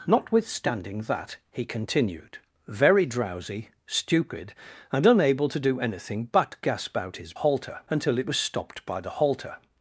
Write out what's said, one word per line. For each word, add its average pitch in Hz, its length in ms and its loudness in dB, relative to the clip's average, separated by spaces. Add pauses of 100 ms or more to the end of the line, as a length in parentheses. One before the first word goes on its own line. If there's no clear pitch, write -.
Notwithstanding 123 920 0
that, - 360 -4 (140)
he - 140 -4
continued 110 760 -2 (280)
very 160 380 6
drowsy, 107 640 -4 (160)
stupid - 680 -2 (380)
and 139 140 2
unable 147 440 6
to 156 100 -4
do 131 200 2
anything 113 460 -4
but 165 360 0
gasp - 340 -4
out 92 220 -4
his 82 160 -14
halter - 460 -2 (100)
until 143 300 0
it - 80 -4
was 139 120 -2
stopped - 460 -6
by 92 160 -6
the 90 100 -10
halter. - 460 -2 (240)